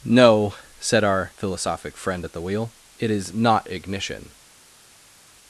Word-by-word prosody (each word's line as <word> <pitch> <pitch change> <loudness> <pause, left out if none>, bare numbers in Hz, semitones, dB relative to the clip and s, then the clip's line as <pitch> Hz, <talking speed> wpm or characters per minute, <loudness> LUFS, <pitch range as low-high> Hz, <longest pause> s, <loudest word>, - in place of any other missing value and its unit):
"No," 110 -5 +7 0.2
said 110 - +3
our 95 -3 +1
philosophic - - -5
friend 90 -3 -5
at - - -13
the 85 - -9
wheel, 105 +6 -4 0.2
"it 115 -2 -2
is 95 -3 -4
not 115 -1 +3
ignition. 95 +3 -7
100 Hz, 130 wpm, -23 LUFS, 95-110 Hz, 0.2 s, No